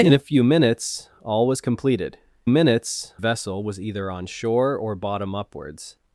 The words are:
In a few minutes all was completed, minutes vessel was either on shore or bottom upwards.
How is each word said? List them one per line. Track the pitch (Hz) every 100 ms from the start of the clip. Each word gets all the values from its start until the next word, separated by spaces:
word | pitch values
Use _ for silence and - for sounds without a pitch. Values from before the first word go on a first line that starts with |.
In | 208
a | 139
few | - 143
minutes | 120 165 123 117 - - - _
all | - 107
was | 123 131
completed, | - 117 135 113 80 - _ _ -
minutes | 143 160 117 - - -
vessel | - 113 117 104 95
was | 104 95
either | 107 101 95
on | 90
shore | 90 - 117 117 131
or | 135 110
bottom | 98 101 101 98
upwards. | 101 101 76 73 78 - _ _